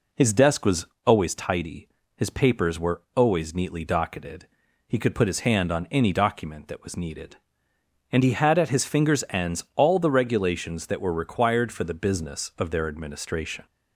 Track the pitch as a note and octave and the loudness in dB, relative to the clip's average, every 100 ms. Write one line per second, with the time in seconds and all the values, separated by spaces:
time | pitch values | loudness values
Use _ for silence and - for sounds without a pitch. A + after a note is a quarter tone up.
0 | _ - B2 G2+ C#3+ C#3+ G#2+ F2 - _ | _ 0 2 6 6 6 0 0 -4 _
1 | - A2+ E2+ - - F2+ E2 - _ _ | 4 4 2 -4 -4 -4 -4 -12 _ _
2 | _ _ G#2+ - C3+ A#2 E2+ D#2+ F2 E2+ | _ _ -6 2 2 2 -2 0 -2 -4
3 | _ - A#2+ F2 D#2+ F2+ F2+ E2 E2 E2+ | _ 2 4 2 -2 -4 -4 -6 -2 -2
4 | D#2+ - C#2+ - - _ _ _ _ A2+ | -2 -8 -14 -16 -20 _ _ _ _ -2
5 | A#2+ - G#2+ E2+ B2 G#2+ F2 E2+ E2+ C#3 | -2 2 0 2 0 0 0 -2 -2 0
6 | A2+ F2+ G2+ - D#2+ D2+ D2 - - - | 2 2 0 -2 -12 -12 -14 -14 -10 -8
7 | E2+ D#2 D#2 - _ _ _ _ _ _ | -8 -10 -16 -20 _ _ _ _ _ _
8 | _ B2+ C3 A#2+ D3+ E3 D#3+ B2+ - D3+ | _ 2 2 2 2 4 2 0 0 0
9 | D3+ D3 - F#2+ F2 F2 - - D3 F#3 | 2 0 -2 -4 -2 -4 -6 2 2 4
10 | E3 C3 B2 A2+ F#2 E2+ - E2 - F#2+ | 4 2 2 0 0 -2 -6 -10 -6 -4
11 | F#2+ E2 D#2+ - A#2 A#2 A#2+ - F2 E2 | -2 -2 -4 0 2 2 -2 -4 -6 -2
12 | G2+ F#2+ D#2 C#2+ - - F2+ E2+ D#2+ D#2 | -2 -2 -4 -10 -12 -6 -4 -2 -4 -6
13 | D2+ D2 - D#2+ D#2 - - _ _ | -12 -12 -8 -6 -6 -12 -16 _ _